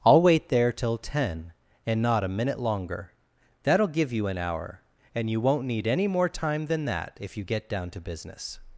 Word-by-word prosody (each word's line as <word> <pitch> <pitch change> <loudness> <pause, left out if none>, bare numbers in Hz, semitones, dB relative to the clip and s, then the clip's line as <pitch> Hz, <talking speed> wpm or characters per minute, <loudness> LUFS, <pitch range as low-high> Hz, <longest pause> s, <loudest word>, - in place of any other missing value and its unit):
I'll 160 +3 +10
wait 170 -3 +6
there 120 -3 +4
till 115 -1 -1
ten, 105 - -3 0.3
and 110 0 +1
not 115 -3 +3
a 95 - -2
minute 115 +9 -1
longer. 105 -7 -3 0.5
That'll 210 +2 +5
give 155 -5 0
you 105 -3 0
an 95 -2 -3
hour, 85 +1 -5 0.3
and 115 -1 -2
you 110 0 0
won't 135 +1 +3
need 115 -3 -2
any 185 - +3
more 180 -2 +2
time 155 -1 -2
than 160 -2 0
that 85 - -4
if - - -10
you 105 - -5
get 110 +3 -4
down 90 -4 -4
to 95 - -11
business. 85 -1 -9
115 Hz, 205 wpm, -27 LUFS, 95-150 Hz, 0.5 s, I'll